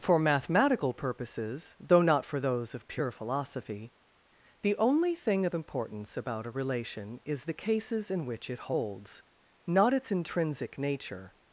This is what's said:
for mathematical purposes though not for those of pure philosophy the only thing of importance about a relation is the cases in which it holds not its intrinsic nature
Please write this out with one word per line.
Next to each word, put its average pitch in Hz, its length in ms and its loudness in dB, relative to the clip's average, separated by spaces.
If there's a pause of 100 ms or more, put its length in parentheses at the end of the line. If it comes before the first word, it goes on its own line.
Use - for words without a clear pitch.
for 175 160 6
mathematical 156 760 4
purposes 123 840 -6
though 175 220 8
not 165 240 4
for 147 140 -4
those 123 340 0
of 120 140 -10
pure 139 240 -2
philosophy 117 840 -6 (680)
the 202 140 2
only 311 360 4
thing 196 320 0
of 175 100 0
importance 110 640 -6
about 113 300 -4
a 117 40 -6
relation 120 760 -4
is 147 220 -4
the 160 160 -6
cases 220 460 -2
in 180 160 -2
which 120 240 -6
it 123 220 -8
holds 104 520 -4 (440)
not 196 260 4
its 262 200 -2
intrinsic 160 680 -2
nature 135 560 -6 (180)